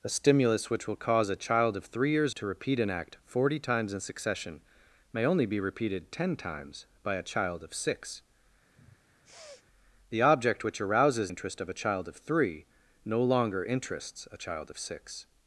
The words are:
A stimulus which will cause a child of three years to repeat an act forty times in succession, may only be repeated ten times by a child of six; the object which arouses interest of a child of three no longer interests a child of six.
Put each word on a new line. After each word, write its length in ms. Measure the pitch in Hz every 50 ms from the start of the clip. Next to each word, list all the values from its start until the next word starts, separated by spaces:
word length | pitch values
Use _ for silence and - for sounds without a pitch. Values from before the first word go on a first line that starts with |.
| -
A 60 | 117
stimulus 600 | - - - 143 139 143 127 117 110 101 - -
which 160 | 117 110 -
will 80 | - 104
cause 340 | - - 113 117 113 110 98
a 60 | 95
child 420 | - - - 117 113 117 117 101
of 80 | 98 -
three 240 | - - 113 135 147
years 240 | 151 151 151 135 -
to 100 | - 110
repeat 340 | 101 92 - - 131 135 120
an 120 | 113 101
act 260 | 92 87 78 - - - _
forty 340 | - - 123 131 143 151 147
times 360 | - - 120 113 110 101 98
in 60 | 95
succession, 600 | - - - - - 113 98 - - 87 80 76 _ _ _ _ _ _ _ _ _ _
may 140 | - 113 117
only 220 | 143 190 175 127
be 120 | 98 107 101
repeated 540 | 95 98 - - 117 107 95 90 80 -
ten 240 | - - 165 185 156
times 480 | - - 87 80 73 71 71 71 - - _ _ _
by 120 | _ 104 98
a 80 | 92
child 400 | 85 - - 113 98 90 87 82
of 100 | 80 -
six; 480 | - - - 156 - - - - - - _ _ _ _ _ _ _ _ _ _ _ - - - - _ _ _ _ _ _ - - 659 640 605 554 - _ _ _ _ _ _ _ _ _ _
the 100 | - 110
object 420 | 120 143 156 127 117 120 107 -
which 180 | - 110 - -
arouses 520 | 104 98 104 117 135 147 123 113 104
interest 320 | 87 85 - - 95 - -
of 120 | 98 82
a 100 | 92 -
child 260 | - 110 101 95 85
of 100 | 85 76
three 500 | - _ - 156 165 139 95 80 76 - _ _ _ _ _ _ _
no 200 | _ 107 110 117
longer 420 | 123 123 127 123 120 110 95 95 87
interests 640 | - 127 127 - - 90 71 - - - - - -
a 60 | -
child 320 | - - 95 85 78 73 71
of 80 | 73
six. 480 | - - - 85 - _ - - - - _ _ _ _